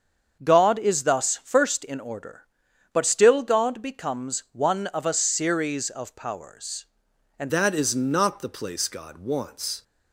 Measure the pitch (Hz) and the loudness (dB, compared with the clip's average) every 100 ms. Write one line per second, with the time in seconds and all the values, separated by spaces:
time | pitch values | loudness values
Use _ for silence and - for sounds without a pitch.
0 | _ _ _ _ 143 165 190 220 208 160 | _ _ _ _ 6 6 6 2 0 0
1 | 135 131 - - - 262 285 - - 135 | 2 0 0 -6 2 2 2 -2 -8 -10
2 | 117 110 - - _ _ _ _ _ 165 | -10 -12 -12 -20 _ _ _ _ _ -2
3 | 160 - 214 277 233 220 240 233 262 262 | 0 8 8 8 2 2 2 -4 -12 -8
4 | 151 123 127 127 _ 117 151 190 196 160 | -6 -6 -6 -8 _ 0 0 0 -4 -4
5 | 160 156 - - 160 170 151 143 - - | -2 0 -2 0 0 0 -2 -4 -6 -8
6 | 120 - 123 98 71 52 - - - _ | -12 -10 -10 -8 -12 -16 -14 -14 -14 _
7 | _ _ _ _ 143 165 202 175 123 123 | _ _ _ _ -4 0 0 0 -2 -2
8 | 131 156 196 202 - - 101 85 - 92 | -2 0 0 -2 -14 -10 -10 -6 -6 -8
9 | 80 78 101 147 104 - - - _ _ | -16 -14 -6 -6 -6 -10 -10 -10 _ _
10 | _ | _